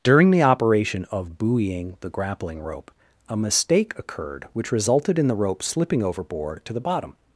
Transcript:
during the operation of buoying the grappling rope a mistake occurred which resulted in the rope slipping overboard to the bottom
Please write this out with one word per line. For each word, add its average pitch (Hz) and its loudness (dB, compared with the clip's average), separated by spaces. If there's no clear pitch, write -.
during 156 8
the 180 4
operation 113 2
of 90 -6
buoying 95 -2
the 95 -10
grappling 95 -6
rope 78 -10
a 110 -4
mistake 165 0
occurred 71 -10
which 113 -6
resulted 127 2
in 147 2
the 120 0
rope 98 -2
slipping 160 -2
overboard 82 -6
to - -12
the 117 -6
bottom 170 -6